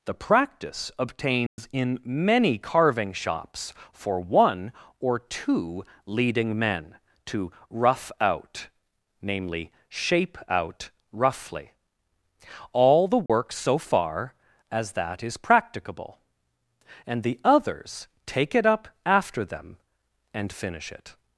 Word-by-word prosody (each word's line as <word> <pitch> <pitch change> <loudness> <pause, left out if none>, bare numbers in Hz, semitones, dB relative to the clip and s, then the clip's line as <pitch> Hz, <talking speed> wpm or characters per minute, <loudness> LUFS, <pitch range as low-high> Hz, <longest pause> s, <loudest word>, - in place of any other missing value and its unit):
The - - -4
practice - - +1
obtains 120 -3 -2
in 125 -1 -2
many 180 - +3
carving 120 -6 +3
shops 95 - -6 0.2
for 90 - -4
one 90 +3 +3 0.3
or 125 -2 0
two 95 -7 -3 0.2
leading 115 +1 0
men 105 -8 -1 0.3
to 95 -4 -5 0.2
rough 120 +3 +2
out - - -1 0.5
(namely 90 -5 -5 0.2
shape 175 0 0
out - - -3 0.2
roughly) - - -2 1.0
all 140 +10 +6
the 250 - +4
work 115 - +1
so - - +1
far - - -1 0.4
as 110 -3 -3
that 90 +2 -5
is 115 0 -6
practicable, 230 - +1 0.8
and 120 -1 -4
the 120 0 -3
others 275 +7 +2 0.2
take - - -1
it 235 -2 +4
up 220 0 +4 0.2
after 190 - +3
them 95 - -12 0.5
and 100 -3 -6
finish 90 -6 -8
it. - - -19
120 Hz, 110 wpm, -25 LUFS, 100-145 Hz, 1.0 s, all